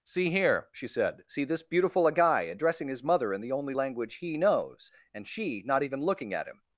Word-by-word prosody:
"See 180 -2 -1
here," 190 +1 +3
she - - -9
said, - - -1
"see 145 - -2
this 165 +3 -2
beautiful 180 +2 +2
agai 165 +1 +4
addressing 165 -1 -1
his 130 -2 -7
mother 170 - +2
in 100 - -4
the 120 +4 -8
only 135 0 -3
language 130 -4 -3
he 170 -3 -5
knows, 410 - +1 0.2
and - - -12
she 205 - -4
not 135 0 +2
even 135 -1 -4
looking 195 +6 -2
at - - -3
him. - - -16
160 Hz, 210 wpm, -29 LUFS, 135-180 Hz, 0.2 s, agai